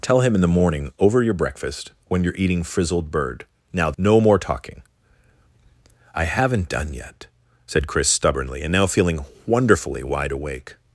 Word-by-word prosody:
"Tell 130 0 +3
him 125 -2 +3
in 95 - +3
the 90 - +4
morning 85 -6 +1
over 110 +6 +5
your 115 -2 +1
breakfast, - - -5 0.2
when 90 0 0
you're 90 - -2
eating 90 -2 0
frizzled 85 -2 -2
bird. 65 -5 -4 0.3
Now 85 -4 0
no 105 +4 +5
more 105 -2 +6
talking." 90 - -7 1.3
"I 80 - -1
haven't 100 - 0
done 75 -1 -4
yet," 60 - -15 0.4
said - - -1
Chris - - 0
stubbornly, 65 +1 +1
and 80 +3 -4
now 95 +1 +4
feeling 85 -6 0 0.2
wonderfully 120 0 +2
wide 70 -1 -4
awake. 70 -2 -9
90 Hz, 165 wpm, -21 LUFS, 75-105 Hz, 1.3 s, more